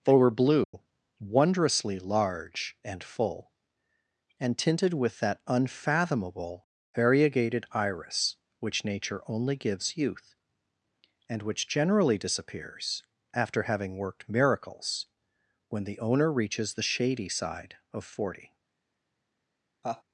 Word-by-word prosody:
They 135 - +7
were 125 -2 +9
blue, 130 +5 +3 0.4
wondrously 135 - +3
large 95 -3 -2
and - - -9
full, - - -4 0.9
and 125 -1 -1
tinted 165 +6 +3
with 125 -7 -1
that 105 -3 -1
unfathomable 125 - 0 0.3
variegated 120 -2 +4
iris 100 -5 0 0.2
which - - -2
nature 100 -1 -4
only 120 +5 -1
gives 100 -8 -2
youth, - - -3 1.0
and 110 -3 -5
which 105 0 -2
generally 160 - +4
disappears, - - -4 0.3
after - - 0
having 100 -2 -3
worked 95 -1 -8
miracles, 125 +1 +1 0.6
when 105 - -4
the 100 +1 -9
owner 135 +8 +3
reaches 110 -3 -1
the 110 - -7
shady 125 -4 0
side - - -5 0.2
of - - -7
forty. - - -8
115 Hz, 105 wpm, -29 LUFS, 100-135 Hz, 1.0 s, were